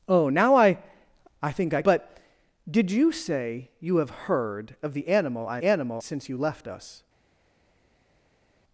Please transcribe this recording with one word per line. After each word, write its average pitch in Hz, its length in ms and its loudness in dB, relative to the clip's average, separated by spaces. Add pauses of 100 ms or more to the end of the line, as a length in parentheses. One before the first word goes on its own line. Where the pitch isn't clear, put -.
"Oh 170 220 4
now 202 260 4
I 214 220 6 (640)
I 147 100 -4
think 160 240 -2
I. 151 100 0
But 175 340 2 (540)
did 185 200 2
you 285 220 2
say 127 580 -6 (100)
you 170 180 -2
have 139 120 -2
heard 110 720 -4
of 151 100 -6
the 143 160 -8
animal 135 380 -2
I 120 160 -8
animal 135 380 -2
since 139 300 -10
you 127 80 -8
left 147 300 -4
us?" - 360 -16 (1700)